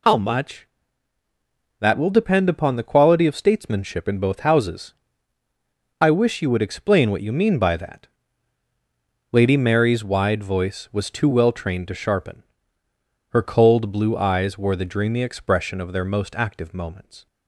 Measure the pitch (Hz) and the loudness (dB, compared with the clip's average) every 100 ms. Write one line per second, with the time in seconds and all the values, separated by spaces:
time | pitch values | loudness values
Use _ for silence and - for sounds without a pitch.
0 | 226 117 101 123 139 - _ _ _ _ | 2 2 0 -2 -4 -14 _ _ _ _
1 | _ _ _ _ _ _ _ _ 104 110 | _ _ _ _ _ _ _ _ 0 0
2 | 170 214 226 190 190 160 151 120 - 143 | 0 0 2 0 0 0 -2 -2 2 4
3 | 151 170 165 - 202 214 - 101 95 - | 6 6 2 2 0 0 -2 -6 -4 -6
4 | - 98 95 - 147 156 95 80 - _ | -4 -2 -4 -2 2 2 0 -10 -16 _
5 | _ _ _ _ _ _ _ _ _ _ | _ _ _ _ _ _ _ _ _ _
6 | 160 165 233 - 143 117 104 - - 196 | 2 2 0 -2 -2 0 -2 -6 2 2
7 | 117 98 104 131 220 156 92 85 87 - | 2 -2 -4 -2 0 0 0 -2 -8 -18
8 | _ _ _ _ _ _ _ _ _ _ | _ _ _ _ _ _ _ _ _ _
9 | _ _ _ 120 120 139 120 113 117 117 | _ _ _ 4 4 4 2 2 2 0
10 | 101 95 101 107 98 95 95 - - 101 | -2 -2 0 -2 -2 -2 -2 -6 -8 -6
11 | - - 147 120 120 117 98 90 87 92 | -6 -2 0 4 2 0 -6 -6 -8 -8
12 | - 98 - 85 _ _ _ _ _ _ | -4 -4 -4 -20 _ _ _ _ _ _
13 | _ _ _ 117 - - 113 117 107 101 | _ _ _ -2 0 4 6 6 0 -2
14 | 107 113 98 92 98 95 98 92 90 98 | -2 0 0 0 -2 -4 -4 -2 -4 -4
15 | 104 120 123 - - 92 - 95 90 92 | -2 -2 -6 -8 -2 -2 -2 -10 -6 -6
16 | 92 101 95 - 110 - 82 92 85 95 | -4 -4 -6 -6 -8 -8 -12 -10 -10 -12
17 | - - _ _ | -20 -20 _ _